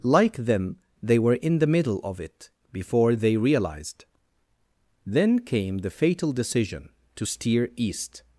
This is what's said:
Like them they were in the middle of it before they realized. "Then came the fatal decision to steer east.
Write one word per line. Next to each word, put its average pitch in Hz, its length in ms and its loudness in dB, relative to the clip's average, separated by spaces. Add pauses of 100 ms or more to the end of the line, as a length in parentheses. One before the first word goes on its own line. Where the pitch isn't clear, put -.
Like 175 320 4
them 107 420 0 (260)
they 117 160 4
were 117 160 2
in 160 240 0
the 151 80 2
middle 151 360 0
of 92 160 -8
it - 300 -16 (240)
before 117 420 2
they 110 220 2
realized. 107 680 -2 (1000)
"Then 190 320 2
came 98 420 -2
the 92 120 -6
fatal 165 420 0
decision 113 560 -4 (260)
to 110 120 -6
steer 117 500 -2
east. - 480 -6 (140)